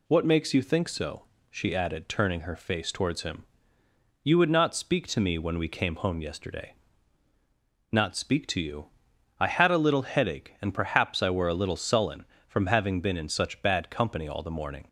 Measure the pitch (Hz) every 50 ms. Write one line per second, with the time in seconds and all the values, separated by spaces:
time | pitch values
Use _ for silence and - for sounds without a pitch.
0 | _ _ 147 170 156 160 160 156 151 - - 135 120 - 156 165 170 - - -
1 | 85 73 - - _ _ _ _ _ _ - - - 101 82 92 90 82 82 80
2 | 78 - - - 104 95 87 85 80 87 82 - - - 95 82 - - - -
3 | 98 87 82 - - 80 76 - - _ _ _ _ _ _ _ _ _ _ _
4 | _ _ _ _ _ 139 160 175 175 151 160 165 165 - - - - _ 180 180
5 | - - - 123 101 90 85 82 78 82 85 85 82 78 - - 95 90 82 -
6 | - 98 85 82 78 73 - - - 85 - - - - - _ _ _ _ _
7 | _ _ _ _ _ _ _ _ _ _ _ _ _ _ _ _ _ _ - 110
8 | 107 95 - - - - 131 156 - - - 120 82 73 73 73 76 _ _ _
9 | _ _ _ _ _ _ _ _ 95 95 - - 175 180 180 165 156 151 143 139
10 | 123 - - 147 123 92 76 67 - - - _ 104 101 98 - 98 - - 135
11 | 117 - - - 101 92 92 92 87 87 85 87 101 92 85 - - - - 110
12 | 104 82 67 - - _ _ _ _ _ - 110 98 92 117 113 95 101 95 90
13 | 85 101 90 85 78 78 - - 92 - - - - 101 95 85 - - - -
14 | 120 110 - 85 78 73 71 78 76 82 82 80 76 71 71 67 - -